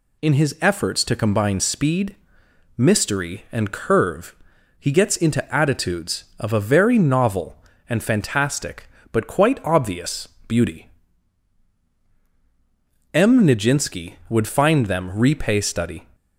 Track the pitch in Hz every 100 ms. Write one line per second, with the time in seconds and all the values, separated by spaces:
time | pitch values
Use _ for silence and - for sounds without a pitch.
0 | _ _ 156 139 151 160 185 196 95 95
1 | - 117 110 101 104 95 - - 147 175
2 | 196 - _ _ _ _ _ - 135 214
3 | - 101 85 92 - 120 104 - - 196
4 | 95 78 - _ - _ _ _ 147 143
5 | 214 - 165 139 - 135 151 127 - 87
6 | 80 - - _ 107 113 101 151 214 240
7 | 156 131 123 95 78 - _ _ _ 113
8 | - 107 - 143 143 - - - - _
9 | _ 113 - - 214 269 151 160 107 85
10 | 85 - - _ - 113 104 80 - _
11 | _ _ _ _ _ _ _ _ _ _
12 | _ _ _ _ _ _ _ _ _ _
13 | _ 147 208 254 175 117 104 143 - 90
14 | 85 - - 113 110 - 147 156 104 92
15 | 92 101 123 151 - 104 - - 87 82
16 | - _ _